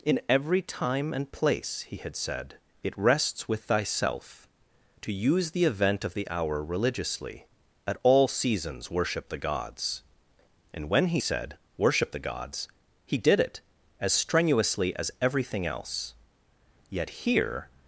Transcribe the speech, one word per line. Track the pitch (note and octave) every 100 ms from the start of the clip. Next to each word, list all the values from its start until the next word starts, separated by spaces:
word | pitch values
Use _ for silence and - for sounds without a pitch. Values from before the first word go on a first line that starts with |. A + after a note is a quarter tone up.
"In | D3+ B2+ -
every | C3+ D3 F#3
time | - - B2+ C3+ D3+
and | C3+ C#3
place," | - D3+ F2+ - -
he | - G2
had | D#2+ -
said, | - C2 C#2 - _ _
"it | - -
rests | G#2 D3 - - -
with | A2 -
thyself | G#2+ G2+ - D#2 A#1+ - - - _ _ _ _ _
to | -
use | G2 A#2 F3+ E3
the | F3
event | E3+ G2 G2 G2+
of | G#2
the | G2+ G2
hour | E2+ D#2+ D2+
religiously: | D2+ F2+ A#2+ B2 D#2+ - B1 G#1 - _ _ _ -
at | G2+
all | B2 C3+ C3+
seasons | - C3 G2+ D2+ B1+ -
worship | F2+ E2+ - -
the | D2
gods." | D2+ C#2 A1+ - - - _ _ _ _ _ _ _
And | D#2+ D2+
when | G#2+ F3+
he | E3
said | - B1+ C2+ - _ -
"Worship | G#2+ - -
the | D2
gods!" | C2+ A#1+ C2+ - - _ _ _ _
he | C3+
did | C#3+ F#3+
it, | - - _ _ _ _
as | G2
strenuously | - - D#3+ E3+ B2 G#2 - F#2 -
as | E2 -
everything | B2+ C3+ B2 G2+
else. | E2+ A#1 - - - - - _ _ _ _ _ _
Yet | F#2 E2
here | - - B3 A1+ A1+ - -